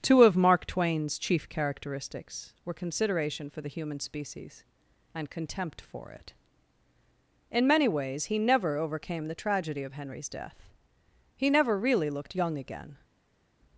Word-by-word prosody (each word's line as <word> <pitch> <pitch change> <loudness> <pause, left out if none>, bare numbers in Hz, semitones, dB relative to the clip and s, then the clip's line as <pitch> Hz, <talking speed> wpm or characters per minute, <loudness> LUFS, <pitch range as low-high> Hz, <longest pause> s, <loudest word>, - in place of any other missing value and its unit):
Two 260 -2 +9
of 215 -6 +9
Mark 185 -1 +6
Twain's 160 -4 -1
chief 170 -5 0
characteristics 140 -2 -6
were 175 - -5
consideration 165 -5 -2
for 155 - -9
the 145 - -7
human 150 -1 -7
species, 145 0 -9 0.5
and 155 -3 -7
contempt 165 +2 -6
for - - -14
it. - - -18 1.2
In 240 +2 +3
many 300 -1 +6
ways 145 - -2
he 215 0 -1
never 215 - +3
overcame 155 +1 -4
the 160 - -6
tragedy 165 -8 -2
of 135 0 -10
Henry's 140 0 -9
death. - - -12 0.7
He 275 +1 +2
never 285 -8 +5
really 210 - +2
looked 145 +1 -8
young 170 -4 -1
again. 140 +2 -11
160 Hz, 145 wpm, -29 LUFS, 145-195 Hz, 1.2 s, Two